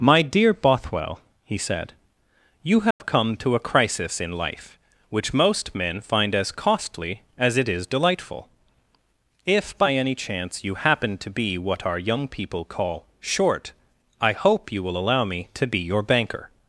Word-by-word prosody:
"My 150 +5 +8
dear 200 +10 +5
Bothwell," 135 - +1 0.2
he - - -5
said, - - -4 0.7
"you 215 +8 +4
have 225 +1 -1
come 110 -1 +3
to 130 +1 0
a 120 - 0
crisis - - +2
in 85 -1 -5
life 85 -4 -7 0.3
which 110 +5 -2
most 195 +9 +3
men 90 0 -2
find 105 -1 +1
as 100 -2 +1
costly 95 - -2
as 125 0 +2
it 135 -3 +3
is 90 -3 -2
delightful. 175 +8 0 1.0
If 200 +2 +1
by 200 -8 +4
any 130 0 +1
chance 95 -8 -6
you 95 -1 -4
happen 125 -10 +2
to 105 - -10
be 100 -3 -2
what 95 +1 -4
our 85 -2 -1
young 115 +9 -2
people 95 -8 -7
call - - -5
'short,' - - 0 0.5
I - - +5
hope 195 - +2
you 100 -2 -3
will 90 -1 -4
allow 120 +7 +2
me 90 -2 -6
to 135 - -1
be 105 -6 0
your 95 +5 -1
banker." 115 +1 0
115 Hz, 170 wpm, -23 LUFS, 95-140 Hz, 1.0 s, My